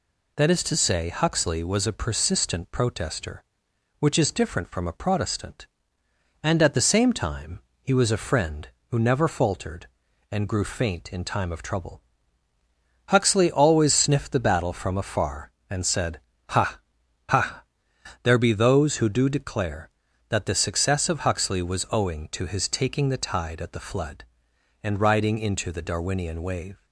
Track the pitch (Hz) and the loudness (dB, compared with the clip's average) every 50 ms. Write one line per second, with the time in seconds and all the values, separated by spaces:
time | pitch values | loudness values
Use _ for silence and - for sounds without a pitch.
0 | _ _ _ _ _ _ _ - 147 160 180 170 - - 196 - - - 98 87 | _ _ _ _ _ _ _ 0 2 4 4 2 0 -2 -2 0 0 2 0 0
1 | 82 85 - - - 170 - - - 98 80 82 85 87 98 104 101 113 101 - | -2 -4 -2 -2 -2 0 0 -2 -2 -2 -2 -2 -2 -2 -2 0 0 -2 -4 -4
2 | - 120 104 - - - 98 - - - - 87 87 _ - - 123 123 - - | -4 -4 -2 -2 0 0 0 -2 -2 -2 -4 -6 -6 _ -2 -2 -2 -2 -2 -4
3 | 85 82 - - - - - - _ _ _ _ _ _ _ _ _ _ _ _ | -8 -6 -6 -10 -12 -12 -14 -16 _ _ _ _ _ _ _ _ _ _ _ _
4 | - 147 - - 151 - - - 233 - - 101 87 - - 92 90 85 - _ | 0 2 4 4 2 2 2 0 0 0 0 -4 -4 -4 -6 -4 -4 -4 -6 _
5 | - 185 190 165 98 - - - - 85 - - - _ _ _ _ _ _ _ | -2 0 0 0 0 -4 -6 -8 -10 -14 -16 -20 -20 _ _ _ _ _ _ _
6 | _ _ _ _ _ _ _ _ - 156 165 160 156 147 - 127 - - - 214 | _ _ _ _ _ _ _ _ 0 2 4 4 4 4 4 2 2 4 4 4
7 | 247 254 226 - - 82 71 69 73 78 87 - _ _ _ _ _ - 131 127 | 4 4 2 0 -4 -4 -4 -6 -10 -12 -14 -14 _ _ _ _ _ 0 2 2
8 | 123 104 110 - - - 147 123 90 80 73 73 76 - _ _ _ _ - 117 | 4 2 2 -2 0 0 0 0 0 -2 -6 -10 -12 -14 _ _ _ _ -2 2
9 | 113 120 131 131 165 151 - - 135 107 92 - - 90 78 85 - - _ _ | 2 2 4 2 2 0 2 2 2 2 2 -2 -6 -12 -12 -14 -16 -20 _ _
10 | _ _ _ _ _ _ 104 104 104 95 113 104 95 - - - 131 107 90 85 | _ _ _ _ _ _ -4 -4 -2 0 0 -2 -2 -2 -2 -2 -2 -2 -2 -6
11 | - - - 90 87 - - 101 95 87 85 - - - 110 95 85 85 - - | -10 -10 -8 -8 -8 -4 -4 -4 -4 -4 -6 -8 -6 -6 -6 -6 -6 -8 -16 -18
12 | _ _ _ _ _ _ _ _ _ _ _ _ _ _ _ _ _ _ _ _ | _ _ _ _ _ _ _ _ _ _ _ _ _ _ _ _ _ _ _ _
13 | _ - 190 196 - - - 196 180 165 - 139 143 156 165 156 156 143 - - | _ 2 2 4 4 4 4 4 4 4 4 6 6 6 8 6 6 4 4 2
14 | - 147 143 139 - - - 135 117 113 95 87 85 87 87 - - 95 92 98 | 4 2 2 2 0 -2 -4 0 2 4 2 2 0 -2 -6 -4 -4 -2 -2 -2
15 | 98 - - - 85 76 71 73 - _ _ _ _ _ 101 92 90 - - 104 | -4 -2 -2 -2 -2 -2 -4 -10 -14 _ _ _ _ _ -6 -4 -2 -2 -2 -2
16 | 87 85 82 - _ _ _ _ _ - - - 202 - - - _ _ _ _ | -2 -4 -6 -10 _ _ _ _ _ 0 2 2 2 2 -2 -10 _ _ _ _
17 | _ _ _ _ _ - - 127 - - - - _ _ _ _ _ _ _ _ | _ _ _ _ _ 0 2 2 2 -2 -6 -16 _ _ _ _ _ _ _ _
18 | _ - - _ _ 120 123 117 120 117 110 98 113 123 135 143 151 147 - - | _ -20 -20 _ _ 4 4 6 6 2 4 4 4 6 6 6 4 2 0 0
19 | 117 110 98 120 131 139 139 143 - - - 113 92 82 71 - - _ _ _ | 0 0 2 2 0 0 0 -4 -6 -4 -4 -4 -4 -4 -6 -10 -14 _ _ _
20 | _ _ _ _ _ _ 113 107 - - 98 - - 107 - - - - 143 147 | _ _ _ _ _ _ -4 -2 -2 -2 -2 0 -2 -2 0 0 2 2 2 0
21 | - - 170 147 - 131 107 - - - 98 92 87 87 95 92 - - - 113 | 0 -2 -2 0 2 0 0 2 -2 -2 -2 -2 0 -2 -2 -4 -2 -2 0 0
22 | 101 90 80 76 80 - - - 95 85 95 95 - - - - 135 123 - 151 | 0 0 -2 -6 -10 -10 -8 -8 -6 -6 -4 -4 -4 -4 -2 -2 -2 -2 0 0
23 | 143 135 131 - - - - 92 82 78 80 - 82 - - 95 - - - 98 | 0 0 0 -2 -4 -4 -4 -4 -4 -4 -8 -8 -10 -10 -10 -12 -12 -8 -6 -6
24 | 85 76 - - - _ _ _ _ _ _ _ _ _ _ _ - 107 101 98 | -6 -6 -10 -16 -20 _ _ _ _ _ _ _ _ _ _ _ -4 -4 0 2
25 | 107 107 107 107 107 107 107 110 110 104 98 95 - 90 85 87 80 - 87 85 | 4 4 4 4 2 0 0 0 -2 -2 -2 -2 -4 -6 -8 -8 -6 -4 -4 -4
26 | 85 95 95 95 87 82 80 82 82 92 92 87 82 98 101 _ _ _ | -2 -2 -2 -4 -4 -6 -6 -6 -6 -6 -6 -6 -8 -12 -16 _ _ _